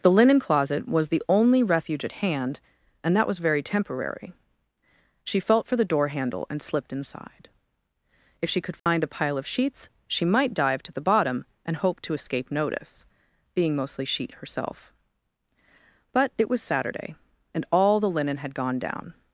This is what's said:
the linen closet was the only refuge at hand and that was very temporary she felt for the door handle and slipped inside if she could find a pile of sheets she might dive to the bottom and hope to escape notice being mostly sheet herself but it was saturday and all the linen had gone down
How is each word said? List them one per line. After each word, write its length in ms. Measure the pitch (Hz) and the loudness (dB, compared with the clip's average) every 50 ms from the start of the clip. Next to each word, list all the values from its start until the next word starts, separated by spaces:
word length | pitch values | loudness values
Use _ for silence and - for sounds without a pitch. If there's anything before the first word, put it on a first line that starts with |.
the 100 | - 180 | 6 6
linen 280 | 185 202 240 262 277 277 | 8 8 8 8 6 4
closet 480 | - - 156 147 139 139 143 - - | 4 4 2 2 4 2 -2 -4 -2
was 220 | - 160 160 156 156 | 0 0 0 2 2
the 120 | 165 160 - - | -2 -2 2 2
only 320 | 185 208 226 247 254 262 | 4 4 6 4 4 4
refuge 420 | 247 190 170 165 - - 156 143 - | 4 2 2 0 0 -2 -6 -4 -4
at 200 | 110 - - 208 | -8 -6 -4 -2
hand 360 | 190 156 135 127 127 143 - _ _ _ _ _ _ _ _ | -2 -2 -2 -2 -4 -6 -8 _ _ _ _ _ _ _ _
and 120 | - 165 175 | 0 2 2
that 120 | 208 220 | 2 2
was 120 | - 202 175 | 0 -2 0
very 240 | 170 160 151 147 | 0 2 2 0
temporary 720 | 143 - - 208 202 - 131 131 95 67 - - - 180 - _ _ _ _ _ _ _ _ _ _ _ _ _ _ _ _ _ _ | 0 -2 -2 -2 -2 -2 -6 -6 -4 -6 -6 -10 -12 -16 -18 _ _ _ _ _ _ _ _ _ _ _ _ _ _ _ _ _ _
she 140 | - - 196 | -4 -4 -2
felt 280 | - - 220 226 - | 2 2 2 2 2
for 100 | - 254 | -2 0
the 80 | 233 226 | 0 0
door 240 | 175 165 147 143 147 | 0 2 0 0 0
handle 380 | 143 143 131 123 - 90 67 _ | -2 -4 -4 -2 -4 -4 -6 _
and 120 | 143 147 | -8 -8
slipped 320 | - - - 143 - _ 135 | -6 -2 -4 -4 -4 _ -8
inside 560 | 135 143 - - - - - _ _ - - _ _ _ _ _ _ _ _ _ _ _ _ _ _ _ _ _ _ | -8 -8 -10 -12 -14 -16 -18 _ _ -20 -20 _ _ _ _ _ _ _ _ _ _ _ _ _ _ _ _ _ _
if 80 | - 165 | -6 -2
she 120 | - 180 | -2 -4
could 160 | - - 165 | -4 -4 -12
find 260 | - _ 170 170 165 160 | -2 _ 0 2 2 0
a 120 | - - | -4 -2
pile 220 | - 156 143 143 | -2 -2 0 0
of 100 | 135 135 | -2 -4
sheets 420 | - - - 254 277 _ - - - _ _ _ | -4 -2 -2 -2 -2 _ -8 -20 -20 _ _ _
she 180 | _ - - 170 | _ -4 0 2
might 300 | 175 196 247 285 254 220 | 2 2 2 2 0 0
dive 280 | - 143 135 131 135 | 0 2 2 0 -2
to 100 | - - | -4 -10
the 80 | - - | -12 -4
bottom 440 | 151 190 208 220 170 135 127 123 139 _ _ _ _ | 0 2 2 4 2 0 -2 -4 -8 _ _ _ _
and 120 | - 160 | -6 -4
hope 260 | - - 185 170 - | 0 0 -2 -2 -2
to 120 | - - 160 | -6 -6 -6
escape 380 | 143 - - - 123 127 - | -6 -4 -4 -4 -4 -4 -4
notice 540 | 143 147 151 143 - - - - - - - _ _ _ _ _ _ _ _ _ _ | -4 -2 -2 -2 -4 -6 -10 -14 -20 -20 -20 _ _ _ _ _ _ _ _ _ _
being 200 | 185 170 160 147 | 0 0 2 0
mostly 300 | 143 135 139 - - 135 | 0 -2 -4 -6 -8 -6
sheet 300 | - - - 131 - - | -4 -4 -4 -6 -8 -10
herself 580 | - - - - - - - - - - _ _ _ _ _ _ _ _ _ _ _ _ _ _ _ _ _ _ _ _ _ _ _ _ _ _ | -16 -14 -8 -6 -6 -6 -6 -8 -14 -20 _ _ _ _ _ _ _ _ _ _ _ _ _ _ _ _ _ _ _ _ _ _ _ _ _ _
but 180 | 247 277 254 _ | 0 0 0 _
it 120 | - 226 - | -2 0 0
was 140 | 254 233 - | 0 -4 -2
saturday 520 | - 156 135 123 - - - - - 156 _ _ _ _ _ _ _ - | -2 -2 -2 -2 -4 -8 -8 -12 -12 -14 _ _ _ _ _ _ _ -8
and 120 | 165 - _ | -8 -2 _
all 280 | - 180 196 202 208 214 | 2 4 4 4 4 2
the 120 | 208 196 | 2 0
linen 260 | 170 156 143 143 143 | 0 -2 -2 -2 -4
had 180 | 139 139 139 143 | -4 -8 -8 -6
gone 240 | 139 127 127 127 127 | -4 -2 -2 -2 -4
down 360 | 92 - - - - - - _ _ _ | -4 -6 -8 -8 -10 -14 -18 _ _ _